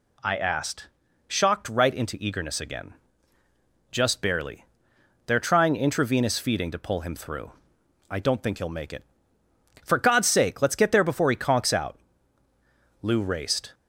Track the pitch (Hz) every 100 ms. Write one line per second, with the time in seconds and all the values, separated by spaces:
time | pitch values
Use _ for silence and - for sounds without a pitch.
0 | _ _ 98 98 92 80 - - - _
1 | _ _ _ - 196 202 - 113 131 -
2 | 113 - 104 98 78 - 71 64 50 -
3 | _ _ _ _ _ _ _ _ _ -
4 | 123 - 98 87 71 - _ _ _ _
5 | _ _ - 120 - 175 165 120 139 151
6 | 123 127 120 - - 107 85 82 - 92
7 | 85 78 - 73 52 - _ _ _ _
8 | _ 98 135 127 113 95 85 82 76 69
9 | _ _ _ _ _ _ _ - - 156
10 | 247 240 - 190 104 - 139 - 214 220
11 | 170 139 156 120 - 123 - 98 69 -
12 | _ _ _ _ _ _ _ _ _ _
13 | 104 117 95 87 69 - - _